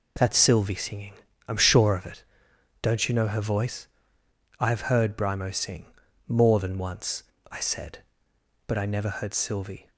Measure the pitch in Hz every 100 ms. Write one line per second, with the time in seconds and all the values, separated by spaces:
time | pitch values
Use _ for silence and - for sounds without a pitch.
0 | _ - 120 - - 113 98 95 - 101
1 | 101 101 _ _ - 107 - 127 107 92
2 | - - _ _ _ _ _ _ 113 113
3 | - 120 107 107 104 104 120 - - _
4 | _ _ _ _ _ _ 113 117 - 123
5 | 110 104 101 98 95 - - 90 - _
6 | _ _ - 117 117 107 95 95 92 92
7 | - - _ _ - - - - 73 -
8 | _ _ _ _ _ _ - 107 101 104
9 | 104 - 104 - - 104 98 92 _